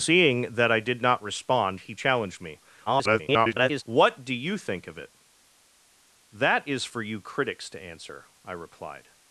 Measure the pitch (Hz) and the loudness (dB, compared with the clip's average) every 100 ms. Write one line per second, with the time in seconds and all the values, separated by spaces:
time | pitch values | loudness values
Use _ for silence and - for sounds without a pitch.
0 | - 175 160 123 120 117 117 113 110 123 | 4 6 6 4 -2 2 4 4 2 0
1 | 123 120 104 - - 123 98 95 - 107 | 2 2 -2 -8 0 2 2 -2 -12 -2
2 | 139 127 101 - 90 76 _ - 104 131 | 0 2 0 -8 -16 -16 _ -10 0 0
3 | 107 110 95 156 117 117 127 143 - 120 | 2 0 2 2 2 2 0 0 0 4
4 | 214 - 127 123 147 208 - 92 - 80 | 4 2 -8 -6 -4 -6 -6 -6 -8 -16
5 | 71 _ _ _ _ _ _ _ _ _ | -16 _ _ _ _ _ _ _ _ _
6 | _ _ _ 104 143 233 147 131 - 120 | _ _ _ -2 0 2 -2 -6 -4 -8
7 | 107 110 - - 131 90 - 87 87 82 | -6 -8 -8 -4 -4 -6 -12 -14 -16 -16
8 | - 71 - _ 98 87 80 - 82 67 | -16 -18 -20 _ -14 -12 -12 -14 -14 -14
9 | _ _ _ | _ _ _